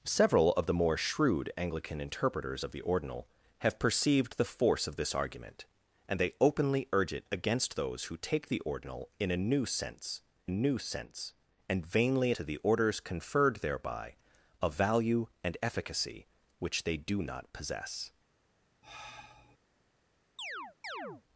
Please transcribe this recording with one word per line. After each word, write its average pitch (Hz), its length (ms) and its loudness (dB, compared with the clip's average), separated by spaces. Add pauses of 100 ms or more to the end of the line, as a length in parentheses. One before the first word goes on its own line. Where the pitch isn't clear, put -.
Several 95 500 6
of 87 120 2
the 90 80 2
more 82 240 4
shrewd 90 580 2
Anglican 80 460 -4
interpreters 69 640 -2
of 69 80 -6
the 71 100 -8
Ordinal 71 460 -2 (320)
have 110 200 0
perceived 135 580 2
the 120 80 2
force - 420 2
of 73 80 -8
this 73 180 -2
argument, 64 520 -6 (420)
and 98 100 -2
they 90 220 2
openly 139 540 4
urge 95 180 2
it 71 180 -6
against 104 460 -2
those 67 300 -4
who 85 100 -8
take - 320 -4
the - 140 -2
Ordinal 65 480 -6 (100)
in 95 100 0
a 90 80 2
new 117 280 2
sense - 560 -8 (280)
new 117 280 0
sense - 560 -10 (340)
and 95 180 -2
vainly 123 480 4
to 85 120 -2
the 76 140 -4
Orders 110 400 4
conferred 127 580 0
thereby 71 580 -4 (480)
a 87 80 2
value 113 560 2 (160)
and 85 200 -2
efficacy - 640 -4 (340)
which - 240 -2
they 82 120 0
do 98 260 -2
not 64 300 -8
possess. - 640 -8 (3250)